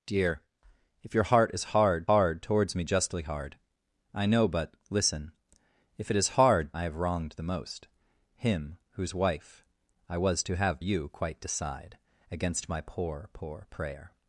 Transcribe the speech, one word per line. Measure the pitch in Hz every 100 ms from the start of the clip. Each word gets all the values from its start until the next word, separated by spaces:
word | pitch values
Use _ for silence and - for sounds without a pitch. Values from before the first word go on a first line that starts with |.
'Dear, | - 98 90 76 _ _ - _ _ _
if | -
your | 113
heart | 101 120 110
is | 90 -
hard | 107 107 85 82
hard | 104 90 80
towards | - 107 98
me | 90
justly | 82 95 - 90
hard, | 80 73 71 - _ _ _ _ _
I | 104 104
know | 117 107
but, | 82 78 _ _
listen, | 101 - 78 76 _ _ _ _ _ _ -
if | 107
it | 101
is | - -
hard, | 131 95 76
I | 82
have | 85
wronged | 76 87 87 80
the | -
most | 82 90 - - - _ _ _ _
him | _ 120 90 76 85 _
whose | - 87
wife | 90 92 76 - - _ _ _ _ _
I | 87
was | 92 85
to | - 87
have | 98 78
you | 90 95 71
quite | - 85 -
decide | - - 76 67 - - _ _ _
against | 82 90 85 -
my | 80
poor | - - 85 73 -
poor | - 80 78 -
prayer! | - 78 69 - _